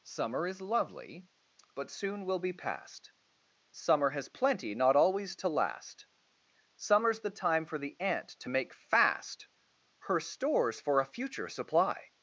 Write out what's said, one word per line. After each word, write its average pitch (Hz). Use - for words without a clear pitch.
Summer 135
is 190
lovely, 165
but 135
soon 202
will 185
be 180
past. -
Summer 147
has 139
plenty 202
not 127
always 185
to 185
last. 113
Summer's 220
the 208
time 165
for 156
the 143
ant 175
to -
make 127
fast -
Her 175
stores 175
for 139
a 135
future 175
supply!" 156